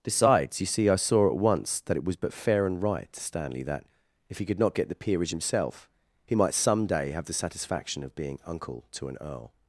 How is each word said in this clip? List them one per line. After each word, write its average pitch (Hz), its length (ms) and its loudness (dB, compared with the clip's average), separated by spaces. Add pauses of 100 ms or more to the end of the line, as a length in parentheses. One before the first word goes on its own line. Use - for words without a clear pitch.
"Besides, - 560 4
you 98 60 -2
see, 104 240 2
I 95 60 6
saw 104 320 4
at 65 100 2
once 98 440 2
that - 160 -2
it 69 60 -4
was 87 120 -2
but - 180 -4
fair 104 320 2
and 92 160 -2
right 98 320 -2
to - 60 -14
Stanley 65 440 -6
that, 71 220 -4 (440)
if - 100 -10
he 104 60 -2
could 95 140 -2
not 107 160 2
get - 140 0
the 87 60 -4
peerage 87 360 0
himself, 85 600 -4 (360)
he 120 100 0
might 95 180 6
some 110 320 2
day 76 240 -2
have 80 160 -6
the 82 80 -8
satisfaction - 720 -6
of 65 120 -12
being 69 300 -6
uncle 78 460 -10
to - 160 -10
an 67 120 -10
earl. 62 320 -12 (160)